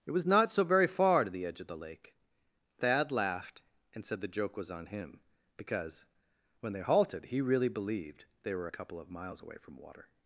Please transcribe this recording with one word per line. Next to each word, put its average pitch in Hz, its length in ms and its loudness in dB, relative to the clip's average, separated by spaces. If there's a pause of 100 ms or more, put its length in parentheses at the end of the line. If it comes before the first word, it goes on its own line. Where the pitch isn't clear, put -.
It - 60 -8
was 170 140 0
not 208 240 6
so - 140 2
very 180 240 6
far 185 360 6
to 101 80 -2
the 90 140 -4
edge 85 160 -6
of 85 60 -12
the 85 100 -8
lake. 80 380 -14 (640)
Thad 139 340 2
laughed, 98 500 -2 (320)
and 107 120 -10
said 101 160 -4
the 101 60 -4
joke 101 300 -4
was 92 140 -8
on 82 160 -8
him; 92 340 -10 (360)
because, 90 480 -6 (540)
when 110 140 -6
they 95 80 -6
halted 127 440 2
he 131 160 -2
really 127 260 2
believed 104 580 -4 (180)
they 101 120 -4
were 87 120 -4
a 82 60 -6
couple 90 300 -10
of 80 100 -14
miles 90 320 -10
away 78 180 -14
from - 180 -18
water. 73 320 -18 (160)